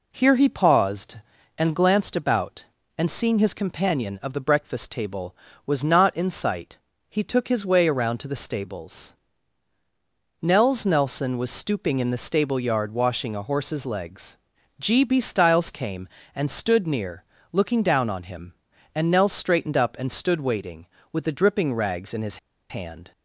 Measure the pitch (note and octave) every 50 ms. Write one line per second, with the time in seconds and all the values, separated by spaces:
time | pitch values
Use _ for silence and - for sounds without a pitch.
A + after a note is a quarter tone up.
0 | _ _ _ - B3 C4+ C4+ A#3+ C#4 C4+ - - G3 E3+ C#3+ A#2+ G2+ G2 G2+ G2+
1 | - - - A2 _ _ _ _ _ _ _ - D#3+ E3 D3+ D#3+ F3+ F#3 F#3+ G#3
2 | G3 - - F3 D3+ D3 A#2+ G2+ F#2 F#2+ _ - - _ _ _ _ _ _ -
3 | E3 E3+ - - A#3 A#3 A3+ G#3 G#3+ G3+ - - G3+ F#3 - - F#3+ F#3+ E3 C3+
4 | A2+ G2 G2+ G2 - C3+ C3 C#3+ C3 - D3 D3 _ _ - B2 - - - B2+
5 | A2 G2 G2 G2 F2+ F2+ _ _ - - - _ _ - D3 B2+ C3+ D#3 E3 F3
6 | F#3+ F#3+ - E3 F3+ F#3+ - - - A#2+ F#2+ F2 F2 _ - _ _ _ _ _
7 | _ _ - G#3+ G3+ - - B3 A#3+ - B3+ A3 G3+ F#3 F#3 F3+ F3 D#3+ C#3+ C3
8 | A#2 A2+ A#2+ A#2 - C3+ C#3 - - - - G#2 G2+ F#2 G2 F2 D#2+ - - -
9 | - - _ _ _ _ _ _ _ _ _ _ _ _ _ _ _ _ _ _
10 | _ _ _ _ _ _ _ _ - E3 F3+ G3+ A#3 C4 C4+ A3+ - G3 E3 D3
11 | C#3+ C3+ - - C#3 B2+ B2+ A#2+ B2 B2 - - - - G#3 G3+ - E3+ C3+ C3
12 | B2 B2 B2 A#2+ - - - D#3 D3+ C3+ C#3 C3 B2 A#2+ A2+ A2 G#2+ G#2 G#2+ A#2+
13 | B2 B2 A#2+ - - A#2 G#2+ G2+ G2+ C#3 C#3+ C#3+ C#3 - D#3+ C#3+ C3 C3 A2 G2
14 | F2 E2+ F#2 - - - - _ _ _ _ _ _ _ _ - - E3+ A3+ B3+
15 | C4+ A3+ C4 C4 A3 - - G3 F3 E3 E3 E3+ E3 - - - C3+ G#2+ F#2+ F2+
16 | F#2+ - - - - _ _ C#3 C#3+ C#3 - - - A3 A3+ A3+ F3+ E3 D3 A#2+
17 | G2 F2+ E2+ F2 _ _ _ _ _ _ - F#3 G3+ - A#3+ A#3 G3+ F3+ D3+ C3+
18 | B2 A2+ G2 F#2 F2 F2+ F#2+ E2 E2+ F2+ _ _ _ _ _ _ _ _ _ D3+
19 | D#3+ E3 F3+ F#3 G3 G3+ - - - - F3 E3+ - D3+ C#3 C#3+ B2 A#2 - -
20 | B2+ C3 - - - F3+ F3 D#3+ C#3 B2+ A#2 G2+ F#2+ F2+ E2 E2 F2+ _ _ _
21 | _ _ - D#3+ C#3 D#3+ D3 - F3+ G3+ G3 A3 E3+ C#3+ A#2+ A2+ G#2+ G2 F2+ F2+
22 | F#2+ - A2+ A2 A2 G#2 - - _ _ _ _ _ _ - A2+ F2+ E2 D#2+ D#2
23 | F2 - _ _